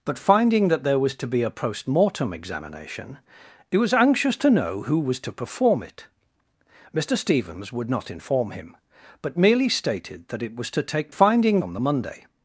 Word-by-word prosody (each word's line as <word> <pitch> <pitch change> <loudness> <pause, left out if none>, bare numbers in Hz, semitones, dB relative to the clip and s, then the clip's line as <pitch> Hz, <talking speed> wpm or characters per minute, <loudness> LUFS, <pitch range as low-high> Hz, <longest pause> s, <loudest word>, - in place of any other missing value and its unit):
But - - -5
finding 215 0 +4
that 160 -1 +1
there 140 -1 +2
was 135 0 0
to 135 - -7
be 120 0 0
a 115 - -2
post 115 0 -6
mortem 145 - +1
examination, 75 -3 -11 0.5
he 185 - +2
was 235 +3 +1
anxious 255 +1 +4
to 290 - +3
know 135 - +1
who 155 +2 0
was 130 -4 -2
to - - -9
perform - - 0
it. - - -18 0.8
Mister - - -1
Stevens 95 +5 -2
would 120 -1 -6
not 130 -4 -3
inform 125 -7 -3
him, - - -14 0.5
but - - -7
merely 235 +8 +5
stated 90 - -3
that - - -7
it 115 -1 -7
was 120 -1 -7
to 150 - -1
take 150 0 -5
finding 210 +5 +4
on 85 - -9
the 95 - -7
Monday. 135 -2 -3
135 Hz, 190 wpm, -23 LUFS, -, 0.8 s, merely